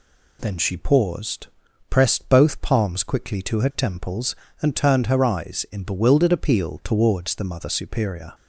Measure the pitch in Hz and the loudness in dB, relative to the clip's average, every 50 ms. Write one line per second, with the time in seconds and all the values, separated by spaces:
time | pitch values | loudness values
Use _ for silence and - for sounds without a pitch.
0 | _ _ _ _ _ _ _ _ - 104 95 87 - - 92 87 - - 143 135 | _ _ _ _ _ _ _ _ -6 -6 -4 -4 -4 -4 -4 -4 2 4 4 4
1 | 107 92 85 82 104 - - - - - _ _ _ _ _ _ - _ - 135 | 4 0 -4 -8 -8 -10 -10 -12 -14 -20 _ _ _ _ _ _ -6 _ 2 2
2 | 131 120 - - - - 127 127 147 156 - - - - 143 117 107 95 87 87 | 4 2 0 -4 2 4 6 6 6 4 2 -2 0 2 2 2 2 0 -2 -6
3 | - - - - - - 110 98 92 - 113 107 117 135 - - 131 107 87 87 | -4 -4 -4 -4 -4 -4 -6 -6 -4 -4 -2 0 -2 -2 -2 -2 -4 -4 -4 -4
4 | - 92 90 104 123 - - - - _ _ _ - 151 - - - 143 135 131 | -6 -4 -4 -4 -4 -6 -8 -10 -18 _ _ _ -2 -2 0 2 2 2 2 2
5 | 117 101 131 131 131 120 101 87 82 - 85 - - _ - 101 92 104 98 92 | 2 0 2 2 2 0 0 -2 -6 -8 -8 -10 -10 _ -8 -8 -6 -6 -2 2
6 | 107 123 139 151 170 170 175 - - - 127 98 87 80 78 - _ - 113 104 | 4 4 6 6 4 2 2 0 2 2 2 2 0 -2 -8 -10 _ -2 0 2
7 | 113 113 101 90 87 - - - 101 92 85 82 - 76 - - - - - 113 | 4 2 2 0 -4 -8 -6 -6 -6 -6 -6 -8 -8 -8 -6 -8 -6 -6 -4 -4
8 | 110 98 90 82 80 85 - _ _ | -4 -4 -6 -8 -12 -16 -18 _ _